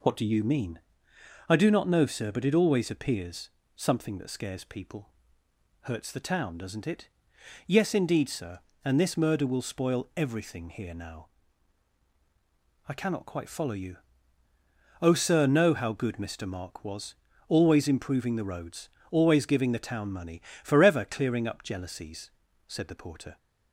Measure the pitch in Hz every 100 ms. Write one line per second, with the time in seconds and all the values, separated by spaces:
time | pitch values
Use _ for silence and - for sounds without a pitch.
0 | - 120 107 110 107 160 92 82 _ _
1 | _ _ - - - 160 214 208 180 170
2 | 139 - 107 110 131 156 175 131 107 -
3 | - 107 87 85 - _ _ - - 120
4 | - 95 - - 104 92 - 104 90 107
5 | - _ _ _ _ _ _ _ - 120
6 | - 135 - 185 107 85 92 107 123 -
7 | - _ _ _ - - - 202 208 208
8 | 170 170 135 - 87 90 _ _ 139 135
9 | 185 - 156 156 135 127 - - 131 123
10 | - - 147 113 - 90 85 - 90 85
11 | 82 80 - _ _ _ _ _ _ _
12 | _ _ _ _ _ _ _ _ - 139
13 | 190 160 - - - - 151 101 92 87
14 | _ _ _ _ _ _ _ _ _ _
15 | 170 170 - 165 139 147 170 113 120 107
16 | 117 104 101 - 101 92 92 - 104 101
17 | - - _ _ _ 160 165 151 143 131
18 | - 131 120 113 98 87 85 - - _
19 | _ 160 165 151 120 139 127 117 - 117
20 | 104 92 85 85 - - - 147 196 143
21 | 98 - 135 120 117 - - 95 90 -
22 | 80 80 - _ _ _ _ - 95 92
23 | 90 78 - - _ _ _